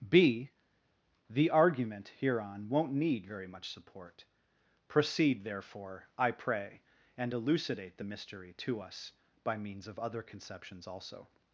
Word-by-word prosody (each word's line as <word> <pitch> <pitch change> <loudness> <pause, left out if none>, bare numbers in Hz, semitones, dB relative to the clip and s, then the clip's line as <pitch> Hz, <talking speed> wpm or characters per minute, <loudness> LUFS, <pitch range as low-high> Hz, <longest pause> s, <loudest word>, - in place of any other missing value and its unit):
B. 125 - +7 0.8
The 145 +8 +4
argument 125 - +4
hereon 105 -6 -1
won't 150 +2 +2
need 140 - +1
very 95 -2 -10
much 95 0 -10
support: - - -15 0.6
proceed 150 -6 +4
therefore 100 -2 -10
I - - +4
pray - - -4 0.4
and 125 -1 -3
elucidate 120 - -1
the - - -8
Mystery 100 -3 -11
to 125 -4 -3
us 95 -4 -11 0.3
by 115 - -1
means 100 -2 -10
of 110 - -13
other 115 0 -5
conceptions 95 -3 -14
also. - - -12
110 Hz, 130 wpm, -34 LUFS, 100-135 Hz, 0.8 s, B